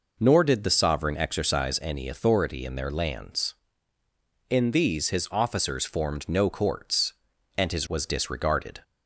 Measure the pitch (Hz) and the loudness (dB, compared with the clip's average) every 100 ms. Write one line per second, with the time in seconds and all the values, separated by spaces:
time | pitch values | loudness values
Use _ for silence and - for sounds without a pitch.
0 | _ _ 113 160 156 117 104 - 87 76 | _ _ 6 8 6 2 2 2 2 2
1 | 76 76 78 - 76 76 67 67 80 71 | 0 -2 -2 -2 0 0 0 -4 -4 -6
2 | 65 - 113 110 78 69 64 65 67 76 | -6 -2 2 2 2 -4 -8 -6 -4 -2
3 | 82 57 50 - - - _ _ _ _ | -2 -4 -8 -6 -6 -8 _ _ _ _
4 | _ _ _ _ _ 127 120 139 151 78 | _ _ _ _ _ 0 2 2 2 0
5 | - 92 - 101 120 98 - 65 - - | -2 -2 -2 -2 0 -2 -4 -4 -4 -2
6 | 76 76 - 85 101 - 101 - - - | -2 -4 -2 0 0 0 -2 -2 -4 -4
7 | - _ _ _ _ - 92 85 - 80 | -4 _ _ _ _ -4 -2 -2 -2 -4
8 | - 71 - 62 78 73 60 - _ _ | -2 -4 -4 -2 0 0 -4 -16 _ _